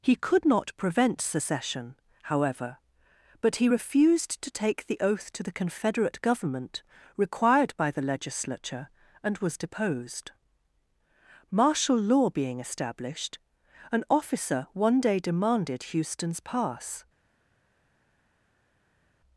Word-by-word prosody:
He 255 -1 +6
could 365 +7 +2
not 290 - +3
prevent 200 +4 +2
secession, 135 -5 -2 0.3
however, 135 -5 -2 0.6
but 225 -1 +2
he 245 +1 +4
refused 290 +7 +4
to 275 - -6
take 215 -4 -2
the - - -4
oath 195 +1 0
to 215 - -7
the 205 - -7
Confederate 215 +5 -2
government 165 - -2 0.3
required 235 +6 +4
by 155 -3 +1
the 145 0 -4
legislature 135 -1 -5 0.3
and 210 -1 -1
was 175 -8 -3
deposed. 160 - -5 1.2
Martial 260 +4 +4
law 240 +2 +4
being 130 -6 -3
established, 125 +3 -7 0.5
an 230 -1 0
officer 255 - 0
one 220 +6 +4
day 220 -7 +3
demanded 180 - 0
Houston's 165 +2 -3
pass. 245 -2 -4
195 Hz, 110 wpm, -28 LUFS, 145-240 Hz, 1.2 s, He